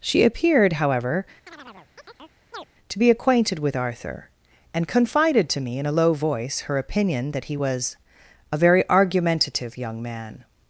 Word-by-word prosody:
She - - +3
appeared, 265 - +4
however, 145 +3 -1 1.6
to - - -7
be 235 +1 +6
acquainted 230 -7 +1
with 145 -3 -2
Arthur, 125 -2 -7 0.4
and 165 0 -2
confided 245 - +2
to 140 - -1
me 125 -1 -6
in 140 - -5
a 145 - -2
low 165 +1 +3
voice 140 -4 -3
her 140 -2 -3
opinion 150 -5 -2
that 135 -3 -6
he 145 -1 -7
was" 130 -3 -3 0.6
a - - -1
very 175 +2 +5
argumentative 175 -10 +1
young 115 -2 -8
man." 115 -2 -11
150 Hz, 145 wpm, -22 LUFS, 130-190 Hz, 1.6 s, be